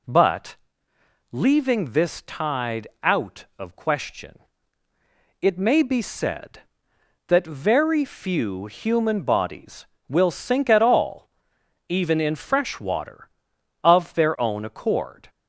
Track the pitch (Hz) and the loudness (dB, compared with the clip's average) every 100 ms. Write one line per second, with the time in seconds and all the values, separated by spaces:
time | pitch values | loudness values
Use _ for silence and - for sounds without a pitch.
0 | - 139 117 85 - - _ _ _ _ | 2 4 4 0 -12 -20 _ _ _ _
1 | _ _ _ 123 233 294 262 233 143 117 | _ _ _ -2 2 2 2 -2 0 0
2 | 170 - - - 156 135 120 113 107 _ | 0 -4 -16 -8 -4 -2 -4 -4 -8 _
3 | 156 196 101 - - - 92 - - 147 | 0 0 -4 -14 -20 -14 -14 -6 -4 -4
4 | - - 73 - _ _ _ _ _ _ | -4 -16 -20 -20 _ _ _ _ _ _
5 | _ _ _ _ 196 175 196 311 254 247 | _ _ _ _ -2 0 2 2 2 -2
6 | - - 123 76 - - _ _ _ _ | -4 -4 -4 -4 -12 -20 _ _ _ _
7 | _ _ _ 175 175 139 165 254 311 311 | _ _ _ 2 2 -4 2 2 2 0
8 | 269 - 185 175 107 92 104 - 220 233 | -2 -6 -2 -2 -2 -4 -8 -6 -2 0
9 | 220 214 131 107 87 80 - - - _ | 0 -2 2 2 0 -6 -16 -20 -20 _
10 | _ 147 185 - - 254 254 214 226 185 | _ 2 2 0 -2 -2 4 4 6 4
11 | 71 - _ _ _ _ _ _ _ 185 | 0 -8 _ _ _ _ _ _ _ -4
12 | 165 160 151 156 - 277 262 - 98 85 | 0 0 0 -4 -2 -2 -2 -8 -6 -6
13 | 73 - - _ _ _ _ _ 170 180 | -6 -18 -20 _ _ _ _ _ 4 4
14 | 165 - 156 - 117 107 107 - 226 143 | 2 0 0 0 -2 -2 -8 -6 -2 -2
15 | 64 - - _ | -4 -14 -20 _